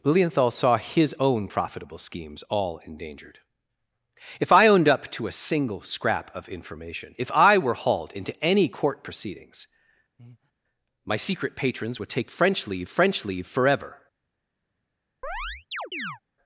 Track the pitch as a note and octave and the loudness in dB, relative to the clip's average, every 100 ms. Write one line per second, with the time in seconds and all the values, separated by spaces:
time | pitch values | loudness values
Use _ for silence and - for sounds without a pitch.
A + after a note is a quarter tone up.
0 | C3+ F3 E3+ D3+ B2 - C3 A2+ - - | 4 2 4 4 2 4 2 2 2 2
1 | D3+ - C3+ A#2 G2 - E2+ F#2 E2+ - | 2 2 0 2 -2 -4 -4 -8 -14 -10
2 | - F2 D#2 D2+ - G#2+ F#2+ D#2+ - D#2 | -10 -8 -12 -14 -4 -2 -2 -6 -14 -14
3 | D#2+ D2 - - _ _ _ _ _ _ | -14 -14 -20 -20 _ _ _ _ _ _
4 | _ _ - - F3 F3+ G#3+ G3 D3 C3 | _ _ -20 -6 6 8 8 8 6 4
5 | - - G#2+ - - D#3 C3 F#2+ - - | 0 -8 -6 -4 -2 -2 -2 -6 -8 -4
6 | A#2 F#2 - F#2 - F2 - D#2+ E2 D#2+ | -2 -2 -4 -14 -12 -14 -12 -14 -12 -12
7 | D#2+ - B2 D3 F#3 G#3 C3 G#2+ - G2 | -14 -10 -2 4 6 6 2 -2 0 0
8 | D#2 G2+ F#2+ - D#3 G3+ E3 - D3 C3 | -4 -8 -10 -4 0 2 2 2 -2 -2
9 | - - G#2+ D#2 - - - _ _ _ | -10 -8 -8 -10 -14 -16 -16 _ _ _
10 | _ _ A#2+ B2 _ _ _ _ _ _ | _ _ -20 -20 _ _ _ _ _ _
11 | - G#2+ - F#3 C#3 - C3+ - A2+ B2 | -4 -2 -2 -2 -4 -2 -4 -2 -8 -6
12 | G2 - - - F3+ F#3+ - F#2 F2+ - | -6 -4 -6 2 2 2 -4 -8 -4 2
13 | F#3+ - G#2 F#2 F2+ - C3 B2+ D2 - | 2 2 -6 -6 -4 2 2 2 -4 -18
14 | _ _ _ _ _ _ _ _ _ _ | _ _ _ _ _ _ _ _ _ _
15 | _ _ C#5 G#5 C6+ - _ C6+ - - | _ _ -12 -10 -10 -14 _ -12 -10 -10
16 | C6+ A5+ _ _ | -10 -12 _ _